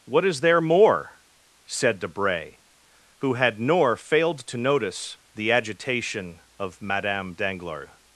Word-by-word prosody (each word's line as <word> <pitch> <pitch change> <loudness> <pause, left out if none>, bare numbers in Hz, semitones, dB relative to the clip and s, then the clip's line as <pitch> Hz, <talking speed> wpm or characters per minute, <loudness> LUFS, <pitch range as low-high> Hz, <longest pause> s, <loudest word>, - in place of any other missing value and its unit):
"What 185 - +2
is 180 -9 0
there 170 0 +5
more?" 165 - +4 0.4
said - - 0
Debray, - - -4 0.6
who 130 -2 -1
had 120 -3 +2
nor 155 +10 +3
failed 160 0 +1
to 125 - -8
notice 140 +4 -2 0.2
the 110 +1 -1
agitation 110 -6 -2 0.2
of 95 -3 -9
Madame 100 -2 -3
Danglars. 95 -2 -6
120 Hz, 125 wpm, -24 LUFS, 100-155 Hz, 0.6 s, there